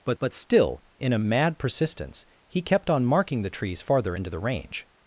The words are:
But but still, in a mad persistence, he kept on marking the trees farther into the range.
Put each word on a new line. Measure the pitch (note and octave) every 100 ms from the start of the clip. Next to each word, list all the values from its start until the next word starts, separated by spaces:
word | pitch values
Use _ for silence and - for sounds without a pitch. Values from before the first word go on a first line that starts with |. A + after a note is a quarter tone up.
But | - A#2+
but | C3
still, | - - A#3 E2 B1 _ _
in | C3
a | A2+
mad | G#2+ A#2+ D#3+ D#3+
persistence, | B2+ - D#3+ - C2+ - - _ _
he | F3+
kept | F3 G3 -
on | D3
marking | B2 D#3 G3 B2+
the | G2
trees | - G2+ F2+
farther | - C3+ G2
into | F2 F#2
the | E2
range. | A2 G#2+ - - - _